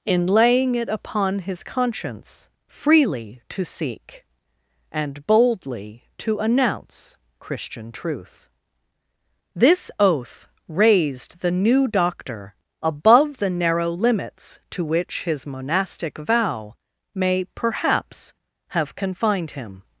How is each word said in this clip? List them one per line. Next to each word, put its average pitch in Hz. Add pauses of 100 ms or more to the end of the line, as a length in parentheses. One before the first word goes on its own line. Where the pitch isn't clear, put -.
In 180
laying 240
it 233
upon 202
his 180
conscience - (180)
freely 147
to -
seek, - (680)
and 147
boldly 143
to -
announce 220 (220)
Christian 117
truth, - (1040)
this 277
oath 170 (200)
raised 170
the 175
new 233
doctor 151 (260)
above 226
the 196
narrow 170
limits 180 (120)
to 180
which 160
his 156
monastic 147
vow 151 (380)
may 185
perhaps - (360)
have 156
confined 190
him. 101 (180)